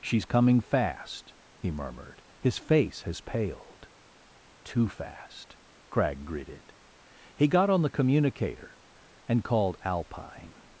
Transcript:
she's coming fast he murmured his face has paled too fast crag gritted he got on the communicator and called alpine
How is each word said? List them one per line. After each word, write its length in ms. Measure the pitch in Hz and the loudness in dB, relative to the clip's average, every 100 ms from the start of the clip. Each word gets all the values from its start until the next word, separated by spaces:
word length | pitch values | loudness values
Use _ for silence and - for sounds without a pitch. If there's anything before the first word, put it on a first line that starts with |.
she's 240 | - 113 | 0 -2
coming 340 | - 120 123 123 | 2 4 6 4
fast 720 | - 135 101 65 - - - - - - | 4 0 0 -4 -14 -16 -18 -20 -20 -6
he 140 | 90 | -4
murmured 520 | 73 67 60 - - - - | -4 -8 -10 -16 -20 -20 -2
his 160 | 131 - | -2 -2
face 460 | - 156 101 - | 2 2 2 -4
has 180 | 92 82 | -8 -8
paled 680 | - 117 101 71 - - - - - - - - - - | -6 -4 -4 -6 -16 -20 -20 -20 -20 -20 -20 -20 -20 -20
too 240 | - 117 113 | -4 0 0
fast 720 | - - - - - - - - - - | -2 -12 -12 -18 -20 -20 -20 -20 -20 -4
crag 360 | - 82 71 | 0 0 -2
gritted 480 | 73 76 69 69 - - - - - - - | -8 -8 -10 -18 -20 -20 -20 -20 -20 -20 -20
he 120 | - 147 | 0 2
got 220 | 175 202 | 4 4
on 120 | 190 | 4
the 80 | 151 | 2
communicator 880 | - 127 147 143 - 95 60 - - - - - - - | 2 4 4 2 0 -4 -4 -16 -20 -20 -20 -20 -18 0
and 160 | 117 | 0
called 340 | - 113 95 87 | 2 2 2 -2
alpine 680 | 95 90 82 - 78 - 80 - - - | -4 -4 -4 -12 -14 -18 -20 -20 -20 -20